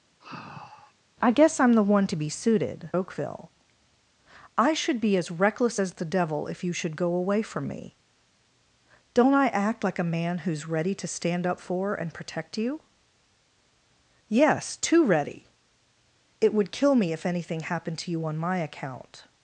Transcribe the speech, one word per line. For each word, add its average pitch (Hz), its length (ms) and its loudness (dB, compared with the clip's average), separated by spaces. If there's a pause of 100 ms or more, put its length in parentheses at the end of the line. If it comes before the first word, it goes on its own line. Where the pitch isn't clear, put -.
(1200)
I 233 120 4
guess 302 260 6
I'm 247 160 6
the 220 80 6
one 196 260 4
to 185 80 -4
be 151 120 -4
suited, 160 640 -2
Oakville. - 560 -6 (1080)
I 277 160 4
should 277 280 -2
be 202 160 4
as 165 120 -2
reckless 208 520 0
as 190 140 -2
the - 120 -6
devil 156 420 -2
if - 160 -8
you 175 100 -2
should 160 220 -4
go 175 200 0
away 196 260 0
from 147 260 -6
me. - 260 -12 (1200)
Don't 254 180 6
I 277 140 4
act 202 360 -2
like 190 140 -2
a 180 60 -2
man 170 360 -2
who's 156 300 -4
ready 160 260 -2
to 190 120 -10
stand 175 400 -4
up 175 120 -2
for 190 360 -4
and 165 180 -8
protect - 460 -10
you?" 254 220 -4 (1500)
"Yes, 220 480 2
too 330 260 4
ready. 165 440 0 (920)
It 220 140 4
would 208 180 0
kill 277 220 4
me 196 200 4
if 160 120 -8
anything 175 360 -2
happened 165 380 -6
to - 120 -8
you 165 120 -2
on 156 140 -4
my 175 220 -2
account." - 680 -10 (180)